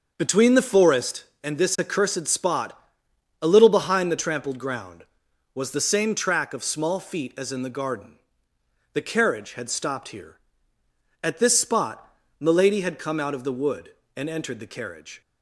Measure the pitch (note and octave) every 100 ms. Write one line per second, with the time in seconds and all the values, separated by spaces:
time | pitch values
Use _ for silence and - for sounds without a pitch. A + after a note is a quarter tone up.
0 | _ _ D#3+ F#3 A#3+ B3+ B3+ G3 F3 C3
1 | B2 - - _ D3 D3 F3 - E3 -
2 | G3 F#3 D3+ - F3+ D3 A2 - _ _
3 | _ _ _ _ D#3+ G3+ A3+ F#3+ D3+ F#3+
4 | F3+ D#3 E3+ D3+ C#3+ B2+ C3 B2 F#2 E2+
5 | - _ _ _ _ C3 C3 C#3+ - G3+
6 | A3 G#3 - E3+ C#3+ C3 - D3+ D#3 F#3
7 | - F3+ B2+ - B2+ C3 B2+ A#2 C3+ A#2
8 | - _ _ _ _ _ _ _ _ D3
9 | - A3 A3 A2 G#2 - A#2+ - D#3 C3+
10 | - G#2+ D#2+ _ _ _ _ _ _ _
11 | _ _ E3 D#3+ A#3+ - - A3+ B2 -
12 | - _ _ _ D3+ E3+ G3 G#3 F3+ C#3+
13 | D#3+ D#3+ C#3+ C#3 C3 B2+ C#3+ G2+ - _
14 | _ - D3 D#3+ C#3+ A2+ G#2+ - G#2+ D#2+
15 | D2+ - _ _